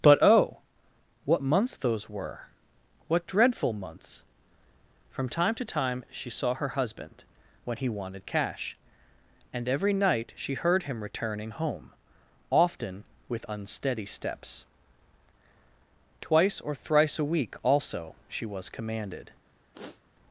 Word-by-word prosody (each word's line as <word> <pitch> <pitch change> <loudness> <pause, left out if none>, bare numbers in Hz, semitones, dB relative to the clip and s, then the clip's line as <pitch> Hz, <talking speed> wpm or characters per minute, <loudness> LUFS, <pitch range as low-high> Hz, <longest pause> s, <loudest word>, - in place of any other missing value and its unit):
But 145 -1 +10
oh! - - +8 0.7
what - - +3
months 190 - +2
those 115 -5 -1
were, 105 -2 -7 0.7
what 170 +1 +1
dreadful 225 - +4
months! 100 -4 -8 0.9
From 130 -1 -3
time 170 - +2
to 250 - -4
time 125 - -1
she 130 -1 -7
saw 125 +1 +1
her 140 +1 -2
husband, 130 -5 -4 0.4
when 120 -2 -3
he 130 +1 -1
wanted 95 -3 -7
cash, - - -1 0.8
and 120 0 -3
every 195 +10 +2
night 190 - +2
she 140 - -3
heard 175 +6 +3
him 120 -6 -5
returning 105 +1 -4
home, 160 +4 -4 0.6
often 115 - +2 0.2
with 115 -2 -5
unsteady 105 +3 -2
steps. - - -4 1.6
Twice 165 +5 +4
or 150 - -4
thrice 150 +3 +4
a 150 - +2
week 150 -6 -1
also 125 - +2
she - - -5
was 100 -4 -4
commanded 110 -3 -6
130 Hz, 125 wpm, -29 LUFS, 110-155 Hz, 1.6 s, But